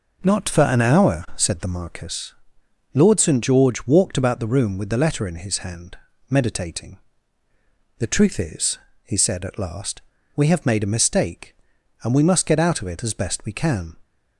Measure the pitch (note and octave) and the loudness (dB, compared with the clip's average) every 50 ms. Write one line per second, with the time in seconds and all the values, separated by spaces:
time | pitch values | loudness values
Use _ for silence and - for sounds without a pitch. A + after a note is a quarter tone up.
0 | _ _ _ _ - F#3 G#3 G#3 - - - D#3+ D3 - B2+ A#2+ A#2 A#2 C3+ F#3 | _ _ _ _ 0 0 0 2 -2 0 2 2 4 4 4 2 4 4 6 6
1 | G3+ C#3+ E2+ D#2 - - - - - - G2+ E2 - F#2 F2+ F2 F2 E2 - - | 6 4 2 -2 -6 -10 -4 -4 -2 -2 -2 -4 -4 -6 -6 -6 -8 -10 -12 -14
2 | - - - - - - _ _ - - _ - _ _ _ _ _ _ _ B2+ | -12 -10 -10 -10 -12 -14 _ _ -20 -20 _ -20 _ _ _ _ _ _ _ 4
3 | D#3 G#3 A3 - - F3 C#3+ B2 A2 - B2+ C3 C3+ C3 A2 - - A#2 C#3 F3+ | 6 6 6 4 4 2 2 0 2 2 4 4 4 4 2 -2 0 4 4 4
4 | F#3+ - - D3 B2+ B2 B2 - A#2 G#2+ B2 C#3 B2+ G#2 F#2+ F#2 G#2 G2 A2+ A#2+ | 4 4 0 0 0 0 0 -2 -4 0 2 2 2 0 -2 -4 -4 -4 0 0
5 | D3+ D#3+ - - A2 F2+ E2+ E2+ F2+ G2+ - - - F#2 F2 E2+ F2 F2+ - - | 0 0 0 -4 -6 -6 -8 -10 -8 -6 -6 -6 -6 -10 -12 -12 -16 -18 -20 -20
6 | _ _ _ _ _ _ C3 C#3 B2 A2 - - F2+ E2 - - - - F#2+ - | _ _ _ _ _ _ 0 0 0 0 -4 -4 -8 -8 -10 -12 -14 -14 -20 -20
7 | _ _ _ _ _ _ _ _ _ _ _ _ _ _ _ _ _ _ _ _ | _ _ _ _ _ _ _ _ _ _ _ _ _ _ _ _ _ _ _ _
8 | A#2 - - - G#3 G3 - - F#2 D#2 - - - - - - _ _ _ _ | -6 -4 2 2 2 2 2 -4 -8 -8 -8 -6 -6 -6 -6 -8 _ _ _ _
9 | _ - A2 G2 - - G2 F2 G2 F#2+ - - G2+ F2 E2 F2+ - - - - | _ -4 -2 0 0 -2 -2 -6 -8 -10 -6 -8 -8 -8 -8 -10 -10 -12 -12 -12
10 | - _ _ _ _ _ _ - D3 D3+ F3+ - - B2+ A2 G#2+ G#2 G2 G#2+ A#2 | -18 _ _ _ _ _ _ 0 2 2 2 2 2 0 0 0 0 -2 -2 0
11 | - - - G3 C3+ E2+ F2+ _ - - _ _ _ _ _ _ _ _ _ _ | -2 0 0 0 -2 -2 -6 _ -20 -20 _ _ _ _ _ _ _ _ _ _
12 | - A2+ B2 C#3+ D3+ F3 F#3 - - - D#3+ D3 E3 F3 D#3 - F#2+ F2+ E2+ - | -4 0 2 4 4 4 2 2 2 0 2 2 2 0 0 -2 -6 -8 -8 -6
13 | - A2+ G#2 - G2+ F2 - - - A2 - - - E3 C3+ F#2+ E2+ E2 - - | -6 -6 -4 -4 -4 -6 -6 -8 -8 -10 -6 -2 -2 -2 -2 -2 -4 -8 -14 -20
14 | - _ _ _ _ _ _ | -20 _ _ _ _ _ _